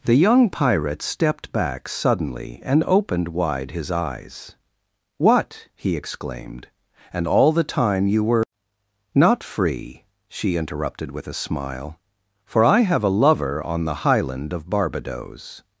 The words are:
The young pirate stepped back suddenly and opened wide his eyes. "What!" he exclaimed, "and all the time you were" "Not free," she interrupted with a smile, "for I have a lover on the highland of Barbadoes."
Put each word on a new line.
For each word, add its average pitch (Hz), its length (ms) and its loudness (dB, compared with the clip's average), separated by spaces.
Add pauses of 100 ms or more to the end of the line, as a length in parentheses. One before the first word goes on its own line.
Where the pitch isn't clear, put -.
The 120 100 4
young 214 340 6
pirate 80 540 0
stepped - 480 -4
back 73 360 -4
suddenly 65 760 -2
and 143 220 2
opened 98 420 0
wide 78 440 -2
his 80 200 -6
eyes. 69 640 -6 (640)
"What!" - 580 2
he 90 200 0
exclaimed, 60 720 -10 (460)
"and 87 140 -2
all 110 240 6
the 160 120 0
time 101 440 2
you 107 160 2
were" 113 200 2 (720)
"Not 185 300 4
free," 65 640 -4 (220)
she 92 300 -2
interrupted 76 540 -4
with 71 160 -8
a 73 60 -8
smile, 69 680 -6 (460)
"for 110 200 2
I 185 160 4
have 175 220 0
a 104 60 2
lover 95 540 2
on 82 220 -2
the 78 180 -4
highland 78 500 0
of 82 160 -8
Barbadoes." 65 920 -6 (200)